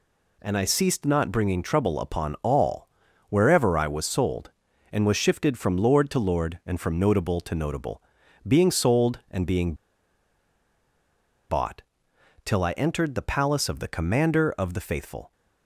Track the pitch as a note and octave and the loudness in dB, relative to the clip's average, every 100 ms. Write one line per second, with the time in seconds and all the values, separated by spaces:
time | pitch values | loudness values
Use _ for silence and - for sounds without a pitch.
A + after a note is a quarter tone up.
0 | _ _ _ _ G#2 G2+ F#2+ - F#3 - | _ _ _ _ -4 -2 0 2 0 0
1 | C#3+ C#3+ A#2+ A2 G2+ F2+ E2+ D#3 G#2+ C#2+ | 0 2 2 0 2 0 0 0 0 -2
2 | - - D2+ D2 A2+ C#3 D#2 - _ _ | -4 -4 -4 -4 0 2 2 -2 _ _
3 | _ _ _ G2+ A2+ F3 A2 D#2+ D2+ D2 | _ _ _ 2 4 6 4 2 0 -2
4 | - - G#2+ A#1 - _ _ _ _ G#2+ | -4 -2 -2 -4 -12 _ _ _ _ 0
5 | G#2 G2+ - F3 D#3 A#2+ G#2 F2+ A2+ D3 | 0 2 0 2 -2 0 -2 2 4 2
6 | D3 C#3 F#2+ E2+ E2 F2 - F2 F#2 E2 | 2 -2 0 -2 -2 -6 -8 -6 -2 2
7 | G2+ G2+ F2 F2 - E2 D2+ C#2 B1 G#1+ | 2 2 0 -4 -4 -4 -4 -6 -8 -12
8 | _ _ _ _ G2 C#3+ F#3 - B2+ A#2+ | _ _ _ _ 2 4 4 2 2 4
9 | A#2+ B2 _ F#2 F2 F2+ F2 D2+ _ _ | 2 -2 _ -4 0 0 0 -4 _ _
10 | _ _ _ _ _ _ _ _ _ _ | _ _ _ _ _ _ _ _ _ _
11 | _ _ _ _ _ D#2 A#1+ - _ _ | _ _ _ _ _ -2 -2 -8 _ _
12 | _ _ _ _ - G#2 F2 - D3 E3 | _ _ _ _ -2 0 0 0 -2 0
13 | D#3+ B2 - - C#3 C#3+ - D2 - - | -2 -4 -4 -2 0 0 -2 -6 -6 -4
14 | E2 A#2+ D#3+ D#3+ D#3 - F#2 F2+ - D2+ | -2 0 2 0 -2 -2 -6 -6 -6 -8
15 | - A#1 - _ _ _ | -6 -14 -16 _ _ _